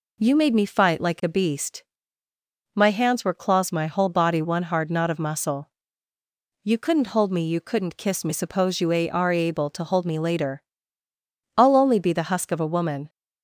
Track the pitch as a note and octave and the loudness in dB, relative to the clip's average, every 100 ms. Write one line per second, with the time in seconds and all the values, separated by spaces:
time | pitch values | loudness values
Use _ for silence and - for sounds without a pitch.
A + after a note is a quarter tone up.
0 | _ _ A3 D4 D4+ A3+ G3+ - F#3+ D#3+ | _ _ 2 4 4 2 0 2 2 2
1 | F3 E3 E3+ F#3+ F3+ C#3+ - - _ _ | -2 -2 -2 0 0 -2 -8 -10 _ _
2 | _ _ _ _ _ _ _ G#3 G#3 G3+ | _ _ _ _ _ _ _ 2 2 4
3 | B3 B3 F#3+ F3 - F#3+ F#3 E3+ D#3 G3 | 0 0 -2 -4 0 0 0 -4 -4 0
4 | G3 F3 E3+ E3+ E3 E3+ E3 E3 D#3 E3 | 0 2 2 0 -2 -2 -2 -4 -2 -2
5 | E3 D#3+ D#3 D#3 - C#3 D3 _ _ _ | -2 -2 -4 -4 -4 -6 -10 _ _ _
6 | _ _ _ _ _ _ G#3 A3+ - D#4+ | _ _ _ _ _ _ -2 -2 2 0
7 | A#3 A3 G#3 F3+ E3 E3 - A3+ F3+ - | 2 0 0 0 -2 -4 -2 -4 -4 -4
8 | G3+ F#3 D#3+ - F3 G3 F#3 F3+ E3+ E3+ | -4 -4 -4 -4 -4 0 -2 0 0 0
9 | E3+ F3 F3+ F3 E3 D#3+ D3 - E3 F#3 | 0 -2 0 0 0 -2 -4 -6 -2 -2
10 | E3+ D#3+ E3 E3+ C#3+ C3+ _ _ _ _ | 0 -2 -2 -2 -2 -6 _ _ _ _
11 | _ _ _ _ _ - C4 C4+ C4+ A3 | _ _ _ _ _ 4 6 6 4 2
12 | F3 E3 D#3+ F#3 - E3 D#3 F3 E3+ C#3+ | 2 0 -2 -4 -2 -2 -2 0 -2 -4
13 | D3+ _ _ _ | -10 _ _ _